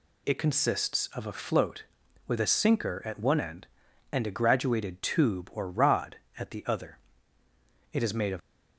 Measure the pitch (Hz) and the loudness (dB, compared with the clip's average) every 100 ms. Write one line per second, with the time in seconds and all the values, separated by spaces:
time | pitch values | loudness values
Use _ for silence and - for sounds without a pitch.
0 | _ _ - 139 156 - - 101 - - | _ _ -2 0 0 2 0 0 -2 -4
1 | - - 107 - - 160 101 - - _ | -4 -6 -6 -8 0 2 2 -4 -18 _
2 | _ - - 117 110 - 214 220 98 90 | _ -20 -4 0 2 4 4 4 2 -4
3 | 110 104 113 156 82 85 - _ _ _ | -6 -2 0 2 -2 -10 -18 _ _ _
4 | _ 135 107 98 117 127 135 113 101 90 | _ -2 -2 2 4 4 2 0 -2 -6
5 | - - 135 92 92 110 95 92 143 104 | -2 2 2 2 -6 -6 -4 2 4 4
6 | 78 - _ - - 110 - 104 85 - | -2 -16 _ -12 -8 -6 -2 -4 -4 -16
7 | _ _ _ _ _ _ _ _ _ 135 | _ _ _ _ _ _ _ _ _ -2
8 | 117 113 104 90 _ _ _ | -2 0 -2 -2 _ _ _